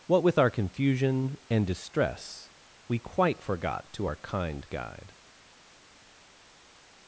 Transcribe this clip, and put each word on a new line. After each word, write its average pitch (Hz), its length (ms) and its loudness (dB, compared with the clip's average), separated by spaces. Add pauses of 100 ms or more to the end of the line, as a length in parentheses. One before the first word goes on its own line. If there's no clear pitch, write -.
What 170 160 4
with 170 160 4
our 127 120 6
confusion 131 880 0 (120)
and 107 180 4
distress, - 840 -4 (340)
we 117 140 -2
quite - 420 0
forgot 85 520 -4
to 101 120 -4
our 76 120 -2
kind 82 520 -6
guide. 57 480 -10 (1900)